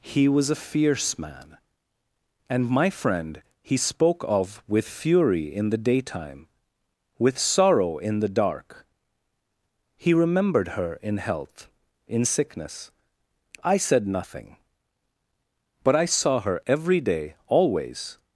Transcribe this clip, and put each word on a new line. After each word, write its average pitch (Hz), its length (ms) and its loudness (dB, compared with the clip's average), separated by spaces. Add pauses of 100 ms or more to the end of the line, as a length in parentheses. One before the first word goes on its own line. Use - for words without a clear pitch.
He 139 260 2
was 139 220 2
a 156 60 0
fierce - 600 -2
man, 76 400 -14 (920)
and 127 180 0
my 131 220 2
friend. 85 520 -2 (200)
He - 160 -2
spoke - 500 0
of 98 400 -2
with 107 200 0
fury 107 680 0
in 107 160 -2
the 110 80 0
daytime, 92 720 -4 (720)
with 131 200 2
sorrow 113 640 2
in 107 200 -2
the 107 80 0
dark; 98 580 -2 (1080)
he - 180 0
remembered 170 560 2
her 85 260 -6
in 104 220 -4
health, 87 520 -8 (380)
in 117 180 0
sickness. - 680 -4 (720)
I 185 140 2
said 123 300 2
nothing; 87 500 -6 (1300)
but 131 120 6
I 160 100 2
saw 135 360 0
her 92 240 -2
every 160 340 2
day 80 360 -2 (120)
always! 95 720 0 (180)